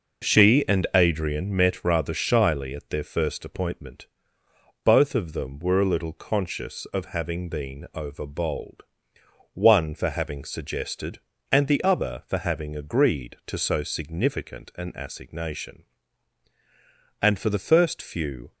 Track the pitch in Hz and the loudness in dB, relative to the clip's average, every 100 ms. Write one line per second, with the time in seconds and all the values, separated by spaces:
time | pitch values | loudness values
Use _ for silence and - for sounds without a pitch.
0 | _ _ - 113 104 131 - 98 90 95 | _ _ 2 6 8 6 4 0 4 4
1 | 87 80 78 76 98 95 90 - 90 82 | 4 2 -2 -2 -2 2 2 2 0 2
2 | 76 82 - 120 95 73 67 71 _ 76 | 0 -4 0 4 4 2 -4 -8 _ -6
3 | 76 82 76 - 76 - 87 - 69 62 | -2 0 -2 -2 -10 -4 -4 -4 -12 -14
4 | - _ _ _ _ _ _ _ - 120 | -20 _ _ _ _ _ _ _ 4 6
5 | 143 123 85 78 67 71 87 92 101 85 | 4 0 -4 -6 -6 -4 2 2 4 0
6 | 80 - - 107 90 - 57 - - 98 | -2 -8 -2 -2 -2 -6 -10 -10 -6 -6
7 | - 87 80 85 87 78 69 69 - 85 | -4 -4 -4 -4 -4 -4 -6 -8 -10 -8
8 | 73 71 73 73 82 67 - - - _ | -8 -6 -8 -2 -2 -2 -8 -16 -20 _
9 | _ _ _ _ _ - 107 101 78 76 | _ _ _ _ _ 4 8 8 4 -2
10 | 82 80 78 71 67 - 71 71 67 - | -2 -2 -4 -6 -6 -8 -6 -6 -6 -6
11 | 80 - _ _ _ 131 139 143 190 160 | -8 -10 _ _ _ 0 2 0 2 0
12 | 65 60 _ 92 92 76 76 76 73 123 | -2 -6 _ -2 -2 -2 -4 -6 -2 2
13 | 139 76 60 - - 82 - 80 73 - | 2 2 -6 -14 -10 -6 -2 -2 -2 -8
14 | 76 82 131 - - 58 - - 90 - | -6 -2 -2 -2 -10 -14 -14 -10 -10 -8
15 | 69 - 69 82 82 73 - - _ _ | -12 -12 -12 -8 -6 -6 -12 -16 _ _
16 | _ _ _ _ _ _ _ _ _ _ | _ _ _ _ _ _ _ _ _ _
17 | _ _ 107 - 110 101 - 165 170 - | _ _ 2 2 0 -2 4 4 4 -2
18 | - 87 73 64 60 _ | -8 -4 -4 -6 -12 _